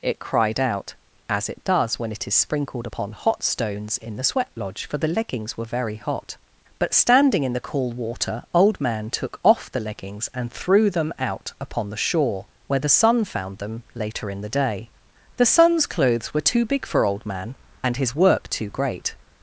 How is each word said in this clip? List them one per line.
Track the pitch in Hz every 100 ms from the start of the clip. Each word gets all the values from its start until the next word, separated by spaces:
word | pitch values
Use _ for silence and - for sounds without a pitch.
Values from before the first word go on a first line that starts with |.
It | 123 -
cried | - 131 110 113
out, | 131 101 - - _ _ -
as | 104 -
it | -
does | - 180 117 -
when | 113
it | 110 -
is |
sprinkled | - - 147 139 120
upon | 120 - 104
hot | 104 226 -
stones | - - 110 104 107 -
in | 117 107
the |
sweat | 135 262 -
lodge, | - 98 98 -
for | 143
the | 151
leggings | 185 226 120 110 -
were |
very | 117 123 117 110
hot. | - 131 - - _ _ _ _
But | 175
standing | - - 247 285 196
in | 131
the | 123 -
cool | 143 127
water | 120 113 120 - 113 -
Old | 170 202 202
man | 131 110 107
took | - 135 -
off | 190 226 -
the | 127
leggings | 107 104 98 104 -
and | 123 120
threw | - - 202 214
them | 180 156 -
out | 120 98 - -
upon | 127 - 104
the | 104
shore, | - 165 135 95 - _ _
where | 135
the | 147
Sun | - 220 240
found | 214 101 95 98
them | 107 113 -
later | 117 107 - 104
in | 98
the | 104
day. | 143 131 101 113 _ _ _ _ -
"The | 240
Sun's | - 339 339
clothes | - - 131 117 -
were | 151
too | - 240
big | 226 277 -
for | 139
Old | 107 101 104
man, | 95 101 127 - -
and | 127 120
his | 127
work | 131 185 123 -
too | - 101
great. | - 135 92 - - _ _